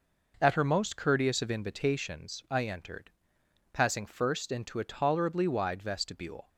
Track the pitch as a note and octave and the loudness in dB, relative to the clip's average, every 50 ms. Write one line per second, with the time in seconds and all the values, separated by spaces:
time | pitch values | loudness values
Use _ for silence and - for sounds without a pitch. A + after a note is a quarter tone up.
0 | _ _ _ _ _ _ _ - D3 C#3+ - D#3+ D3 C#3 D3 F#3 G#3+ - - - | _ _ _ _ _ _ _ 4 4 4 6 6 4 4 4 2 2 -2 -6 -2
1 | - D3+ C#3 C3 C3 C3 B2 - B2 A2+ A#2 A2 G2+ G2 - - - C#3 C#3 C3+ | 2 2 4 4 4 0 0 0 -2 -2 -2 -2 -4 -6 -6 0 0 0 0 0
2 | - - E2+ E2 E2 F2 - - - _ C3+ B2+ A#2+ A2 F#2+ F2+ - - F2 - | -4 -8 -8 -10 -10 -12 -12 -14 -8 _ -2 0 0 0 -6 -8 -8 -12 -12 -12
3 | - - _ _ _ _ _ _ _ _ _ _ _ _ - - B2+ A#2 - A2+ | -14 -18 _ _ _ _ _ _ _ _ _ _ _ _ 2 2 2 2 2 -4
4 | G#2 - - - B2 B2+ D3+ - - - C3 A#2+ A2+ - - A#2 G#2+ - - - | -8 -10 -2 0 0 0 0 -2 -4 -6 -6 -6 -6 -6 -4 -4 -4 -4 -2 0
5 | C#3+ C#3+ D#3 E3+ E3+ E3+ E3 F3 F#3 F3+ C3 A2 F#2+ F#2 F2+ G2 G2 G#2 G2 - | 2 2 4 2 0 0 0 0 0 2 2 2 0 0 -2 -4 -4 -6 -4 -4
6 | - - G2 - F2 D#2+ C#2+ - - _ _ | -6 -8 -6 -10 -10 -10 -10 -12 -16 _ _